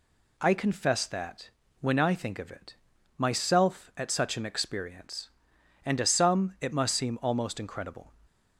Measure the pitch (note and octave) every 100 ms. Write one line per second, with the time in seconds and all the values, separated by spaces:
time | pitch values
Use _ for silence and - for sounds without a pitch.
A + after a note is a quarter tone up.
0 | _ _ _ _ E3 F#3+ G#3 - D3 A#2
1 | - F#2+ F2 - - _ _ _ C3+ C3+
2 | D#3+ F#3 A#2+ F#2 E2+ - - - _ _
3 | _ - B2+ A#2+ - F3 F#3 - - -
4 | C3 - B2+ - A2 - - G#2 F2+ F2+
5 | - - - _ _ _ _ _ C#3 C3
6 | A2 - F3 F#3 F#3+ - E3 D3+ B2+ -
7 | B2 A#2+ B2+ A#2+ A#2 - G#2 - F#2 E2
8 | - - _ _ _